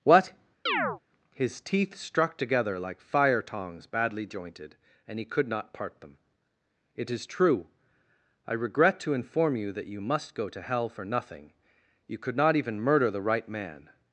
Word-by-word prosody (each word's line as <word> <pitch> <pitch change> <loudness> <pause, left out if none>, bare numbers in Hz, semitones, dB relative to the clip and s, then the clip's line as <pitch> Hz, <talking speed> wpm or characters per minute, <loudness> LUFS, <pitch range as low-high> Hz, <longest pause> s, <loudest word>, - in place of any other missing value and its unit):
"What?" - - +9 1.0
His 125 -3 -3
teeth 195 0 0
struck 165 0 0
together 120 -8 +1
like 95 0 -8
fire 140 -3 +4
tongs 90 -6 -10
badly 110 -1 -1
jointed, 85 -4 -12 0.3
and 110 - -9
he 110 - -4
could 145 +4 0
not 110 -2 -5
part - - -9
them. 70 -1 -20 0.8
"It - - -5
is 120 -2 -4
true. 180 - +3 0.8
I 115 - -3
regret 130 - +4
to 150 - -1
inform 145 +3 +1
you 105 -3 -4
that - - -8
you 100 0 -9
must 155 +7 -2
go - - -3
to - - -11
hell 120 -2 -1
for 110 -4 -11
nothing. 95 -10 -5 0.6
You - - -7
could 125 -2 -5
not 155 +3 +5
even 115 -7 -1
murder 145 +2 +5
the 100 -1 -4
right 110 +2 0
man." 95 -9 -9
115 Hz, 170 wpm, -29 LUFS, 100-145 Hz, 1.0 s, What